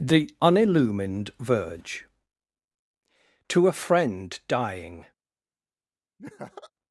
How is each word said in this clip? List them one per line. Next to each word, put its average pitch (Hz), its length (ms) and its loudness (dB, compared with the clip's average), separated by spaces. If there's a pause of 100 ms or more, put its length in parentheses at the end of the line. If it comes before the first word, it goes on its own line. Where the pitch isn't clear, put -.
"THE 151 400 2
UNILLUMINED 120 960 2
VERGE." 95 680 -4 (1400)
TO 180 220 4
A 175 40 2
FRIEND 107 760 -2
DYING. 92 580 -6 (1800)